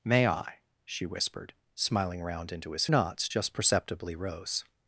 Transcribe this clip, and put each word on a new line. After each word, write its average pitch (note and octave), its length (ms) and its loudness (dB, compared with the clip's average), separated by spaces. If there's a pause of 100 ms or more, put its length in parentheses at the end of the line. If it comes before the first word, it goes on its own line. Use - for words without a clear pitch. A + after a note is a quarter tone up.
"May B2 240 6
I?" - 320 -2 (260)
she - 200 -6
whispered, - 480 -6 (220)
smiling F2+ 460 0
round E2+ 300 -4
into D#2+ 220 -8
his - 140 0
knots G2+ 420 2
just - 260 -2
perceptibly F2 640 0
rose. F2 500 -6 (220)